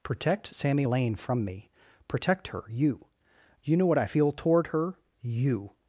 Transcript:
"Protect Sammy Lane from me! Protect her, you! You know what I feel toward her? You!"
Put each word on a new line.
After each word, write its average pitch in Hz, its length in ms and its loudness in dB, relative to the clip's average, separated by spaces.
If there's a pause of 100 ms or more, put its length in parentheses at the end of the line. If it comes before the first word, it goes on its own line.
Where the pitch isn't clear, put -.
"Protect - 520 -2
Sammy 139 340 0
Lane 120 300 2
from 123 300 -2
me! 95 260 -10 (380)
Protect 185 400 -2
her, - 200 -10
you! 120 380 -2 (560)
You 156 140 0
know 185 100 4
what 151 120 4
I 117 80 2
feel 147 280 2
toward 165 340 2
her? 165 280 -2 (260)
You!" 117 540 -2 (140)